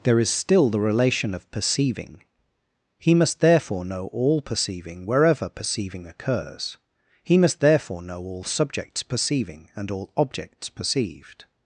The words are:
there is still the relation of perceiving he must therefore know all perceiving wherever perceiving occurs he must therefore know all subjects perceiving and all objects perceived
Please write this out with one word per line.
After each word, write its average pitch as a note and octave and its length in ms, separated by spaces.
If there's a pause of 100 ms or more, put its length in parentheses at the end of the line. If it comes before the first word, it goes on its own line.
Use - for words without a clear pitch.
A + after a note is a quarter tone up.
there A#2 160
is A2 120
still F3+ 380
the G#2+ 100
relation G#2+ 560
of - 160
perceiving G#2 720 (760)
he E3 160
must E3+ 260
therefore C#3+ 460
know F#2 220
all C#3 340
perceiving F2+ 640
wherever C#3 420
perceiving F2+ 600
occurs - 680 (460)
he F3 140
must F3+ 220
therefore C#3 420
know F2+ 200
all F#2 220
subjects - 600
perceiving A2 720
and G2+ 160
all G2 260
objects - 520
perceived - 760 (200)